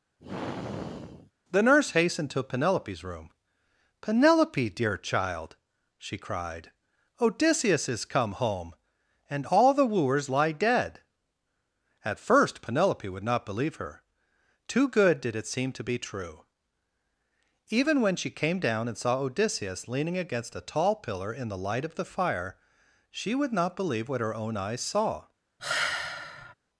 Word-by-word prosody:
The 195 +2 +4
nurse 280 +3 +7
hastened 165 -2 +2
to 135 - -2
Penelope's 125 - -1
room. 85 -3 -12 0.7
"Penelope, 295 - +5
dear - - -1
child!" - - -3 0.4
she - - -9
cried, 85 -2 -8 0.5
"Odysseus 240 - +3
is 120 -7 -3
come 120 -8 0
home, 95 -8 -4 0.5
and 145 -1 -4
all 250 +9 +7
the 280 0 +5
wooers 145 - +1
lie 150 +4 +3
dead." 220 +10 +1 1.0
At - - -4
first - - +4
Penelope - - 0
would 95 +1 -10
not 120 0 -1
believe 125 +10 -4
her. - - -11 0.6
Too 275 +4 +3
good 190 -10 +5
did 120 -3 -4
it 110 - -6
seem 130 0 -3
to - - -10
be 120 -1 -3
true. 90 -9 -10 1.2
Even 270 +6 +3
when 195 -5 +2
she - - -4
came 165 +5 -1
down 115 -6 -1
and 110 - -8
saw 125 +1 0
Odysseus 135 - -2
leaning 150 +9 -3
against 120 -10 -5
a - - -9
tall 180 +8 +1
pillar 100 - -7
in 125 -3 -8
the 95 -2 -8
light 115 +8 -3
of 160 0 -8
the 190 - -4
fire, 155 - -3 0.5
she 210 +6 -4
would 285 -2 -1
not 180 -1 0
believe 135 - -3
what 130 -3 -3
her 110 -1 -2
own 110 0 -5
eyes 105 +5 -5
saw. 210 +1 -1
140 Hz, 145 wpm, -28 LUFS, -, 1.2 s, nurse